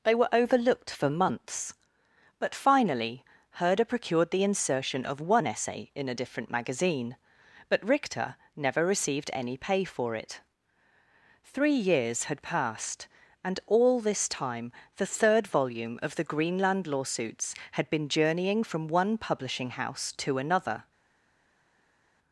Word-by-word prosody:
They 220 +1 +5
were 245 0 +4
overlooked 245 +1 +4
for 145 -1 0
months; 185 +5 -1 0.6
but - - -3
finally 135 - +3 0.4
Herder 185 +6 +4
procured 170 -10 +1
the 190 +1 +2
insertion 135 -9 0
of 140 +2 -5
one 220 +9 +4
essay - - -4
in 140 -2 -5
a 125 - -4
different 125 -1 -7
magazine, 125 +1 -1 0.5
but 190 - +1
Richter 280 +3 0 0.2
never 150 +1 +1
received 150 -6 +1
any 130 0 -5
pay 190 +6 0
for 120 -8 -4
it. 110 - -9 1.0
Three 290 +2 +2
years 170 - +2
had - - -5
passed, - - -3 0.4
and 185 +1 -3
all 245 +4 +6
this 210 -3 +1
time 120 -4 -5 0.3
the 195 - 0
third 220 +2 +4
volume 120 -7 -2
of 155 -1 -4
the 170 - -1
"Greenland 180 +4 0
Lawsuits" 135 -5 -3 0.2
had - - -1
been 155 -3 -1
journeying 175 - +2
from 165 -7 -5
one 185 +7 +2
publishing 130 - -3
house 115 - -4
to 135 -2 -2
another. 180 +7 -1
160 Hz, 135 wpm, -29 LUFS, 130-200 Hz, 1.0 s, all